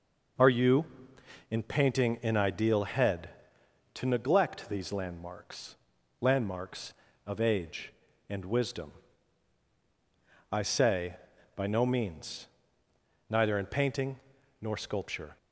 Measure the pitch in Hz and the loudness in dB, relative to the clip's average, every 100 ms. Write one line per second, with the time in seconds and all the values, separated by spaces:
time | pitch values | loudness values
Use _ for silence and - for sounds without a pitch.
0 | _ _ _ - 131 120 127 131 165 - | _ _ _ 4 6 6 6 6 2 -12
1 | - - - - _ 113 - - 139 131 | -20 -20 -20 -20 _ -4 -2 2 2 4
2 | 120 117 117 110 101 95 110 107 101 135 | 0 0 0 2 2 2 2 2 0 2
3 | 120 87 85 - - _ _ _ _ - | 2 0 -10 -20 -20 _ _ _ _ -4
4 | 131 123 117 190 156 - - 101 87 101 | 0 0 2 2 2 -4 -6 -6 -4 -6
5 | 92 87 87 90 - - - - _ _ | -6 -8 -12 -14 -16 -18 -18 -20 _ _
6 | _ _ 123 135 104 92 92 - - - | _ _ 2 2 0 -6 -8 -12 -16 -18
7 | _ _ - 101 113 104 80 - - _ | _ _ -8 0 2 2 -2 -10 -14 _
8 | _ _ - 98 90 120 120 - 76 - | _ _ -8 -8 0 0 0 -6 -12 -16
9 | _ _ _ _ _ _ _ _ _ _ | _ _ _ _ _ _ _ _ _ _
10 | _ _ _ - _ 107 101 - 127 95 | _ _ _ -20 _ -4 0 4 4 4
11 | 90 90 - _ _ - 101 107 123 127 | -2 -8 -20 _ _ -4 0 2 2 2
12 | 104 78 - - - _ _ _ _ _ | -2 -6 -14 -14 -18 _ _ _ _ _
13 | _ _ _ 110 107 101 95 - 139 135 | _ _ _ 2 2 0 -2 -2 -2 -2
14 | 135 131 - _ _ _ 110 104 - 104 | -6 -8 -18 _ _ _ -6 -6 -4 -6
15 | - - 76 - _ | -6 -10 -12 -16 _